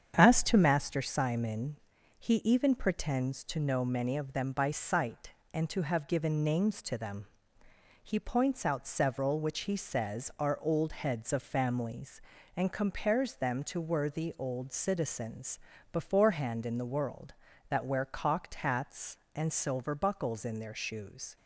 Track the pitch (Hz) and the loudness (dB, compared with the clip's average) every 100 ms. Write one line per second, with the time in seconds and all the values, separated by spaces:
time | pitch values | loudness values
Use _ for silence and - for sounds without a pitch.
0 | _ - 190 - - 220 165 143 - 139 | _ 8 10 10 6 8 8 6 2 -4
1 | - - 127 117 113 110 135 147 _ _ | -2 -2 0 0 -2 -2 -6 -8 _ _
2 | _ _ - 226 220 247 277 254 - 175 | _ _ 0 2 4 4 4 4 2 0
3 | - 131 127 131 - 160 143 127 127 123 | 0 0 0 -4 -6 -2 0 0 0 0
4 | 123 143 135 135 131 131 139 151 - 175 | 0 -2 -2 -4 -2 0 0 -2 0 0
5 | 123 117 - - _ 156 160 190 147 165 | 0 -6 -20 -20 _ -4 -2 -2 0 -2
6 | 147 165 156 151 151 160 214 - - 113 | 0 0 2 2 2 2 0 -2 -6 -6
7 | 110 101 101 _ _ _ - - - - | -6 -8 -12 _ _ _ -20 -20 -20 -20
8 | - 214 - 240 269 254 165 135 - - | -4 -4 0 2 2 0 -2 -2 -4 0
9 | 139 127 135 151 156 - - 202 - 127 | 0 2 0 0 -2 -4 -4 -4 -2 -4
10 | 104 107 131 - 147 147 160 156 156 - | -2 -6 -8 -4 -2 0 0 0 0 -2
11 | 151 117 - 135 - 135 127 123 117 123 | -4 -4 -2 -4 -2 0 0 0 -4 -8
12 | 135 - - - - - 185 - 208 - | -14 -18 -20 -20 -12 -4 -2 0 -2 0
13 | 214 233 262 - 127 123 143 175 160 160 | 0 2 0 -2 -2 -2 -4 -6 -2 0
14 | 147 151 165 - 131 123 131 - - 180 | 0 -2 -6 -4 -4 -4 -6 -6 -2 0
15 | 143 - 113 - 131 - - - - 170 | -2 -4 -8 -8 -12 -14 -16 -20 -8 -6
16 | - 196 214 160 131 113 113 117 123 139 | 2 6 6 4 -2 -2 -2 -4 -2 -2
17 | 135 - 135 - - - - 135 131 135 | -4 -6 -16 -20 -20 -20 -4 -4 0 -2
18 | 135 - 151 165 - - 147 123 139 - | -2 -2 0 0 -4 -4 0 0 -4 -12
19 | - - _ - 160 - - 131 139 147 | -14 -16 _ -4 -2 -2 -2 -4 -4 0
20 | 196 202 131 110 120 110 110 107 - 110 | -2 0 -4 -2 -4 -6 -8 -8 -6 -8
21 | 101 - - - | -10 -12 -14 -14